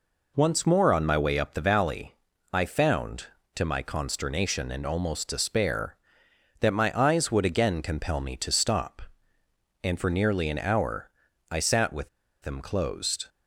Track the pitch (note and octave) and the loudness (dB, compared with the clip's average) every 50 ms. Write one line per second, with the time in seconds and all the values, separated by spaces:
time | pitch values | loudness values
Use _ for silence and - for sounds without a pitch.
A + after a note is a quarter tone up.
0 | _ _ _ _ _ _ _ C3+ D3+ E3 E3 - - E3 E3+ F#3+ G3+ D3+ F#2+ D#2+ | _ _ _ _ _ _ _ 2 2 4 2 2 2 4 4 6 6 6 4 4
1 | D#2 D#2 D2+ D2+ D2 D2 C#2+ C#2+ D2 - _ - D2+ F#2+ G#2 G#2 F#2+ D#2 A#1+ G1+ | 4 2 2 2 4 2 2 0 0 -2 _ -2 2 4 4 4 2 0 -2 -6
2 | - - _ _ _ _ _ _ _ _ - F#2 F2+ - - - D3 D#3 A2+ C#2+ | -10 -14 _ _ _ _ _ _ _ _ -2 -2 -2 0 0 2 2 2 2 0
3 | A#1+ G#1+ A#1 A#1+ - - _ _ _ _ _ - F2+ E2 C#2 C2+ C2 - - D#2 | -2 -6 -10 -12 -14 -18 _ _ _ _ _ -4 -2 -2 -2 -4 -4 -4 -4 -4
4 | C#2+ C2 - - D2+ C#2 C2+ E2+ G2 - - - C2+ B1 B1+ C2+ C#2 C#2+ D#2+ E2+ | -4 -4 -6 -6 -4 -4 -2 -2 -2 -2 -2 -4 -4 -6 -6 -6 -4 -2 -2 -2
5 | F2+ E2 D#2 - - - - - - - - A2+ G#2 E2+ A#1 A1 G#1+ - - _ | -2 -2 -4 -4 -6 -6 -4 -4 -4 -2 0 0 0 0 -2 -4 -6 -8 -12 _
6 | _ _ _ _ _ _ _ _ _ _ _ _ - A2 G2 G#2 A2 G#2+ - - | _ _ _ _ _ _ _ _ _ _ _ _ 0 2 2 2 0 0 2 2
7 | C3 D3 D#3+ E3 D3+ - A#2 G#2 F#2 F#2 E2 A#2 A#2 A2 F2+ D#2+ - - D#2+ D2 | 4 4 4 2 0 2 2 2 2 2 2 2 2 2 0 -2 -4 -4 -4 -4
8 | - - D#2+ C#2 C2+ C2+ B1+ - - - - - - - A2+ F2+ - - _ - | -2 -2 -2 -2 -4 -6 -8 -8 -4 -2 -2 0 0 2 0 0 -2 -4 _ -16
9 | - - - _ _ _ _ _ _ _ _ _ _ _ _ _ - F#2 F2 E2 | -16 -16 -18 _ _ _ _ _ _ _ _ _ _ _ _ _ -4 -4 -2 0
10 | - F#2 E2+ F#2 G#2 A2 G2+ F#2 E2 D2+ D2+ D2 - F2+ A2 A2 E2+ A#1 A1 G#1 | 0 0 2 2 2 2 2 2 0 0 -2 -2 0 0 2 2 0 0 -4 -8
11 | - _ _ _ _ _ _ _ _ _ - E2 - - B2 A#2 A2+ - - D2 | -10 _ _ _ _ _ _ _ _ _ -4 -2 0 2 2 2 0 0 -2 -6
12 | C#2+ _ _ _ _ _ _ _ - - C#2 C2+ - - - G2 E2 B1+ G1+ - | -8 _ _ _ _ _ _ _ -10 -8 -8 -8 -8 -4 -2 -2 0 -2 -4 -4
13 | - - - - - - _ _ _ | -4 -4 -4 -4 -8 -14 _ _ _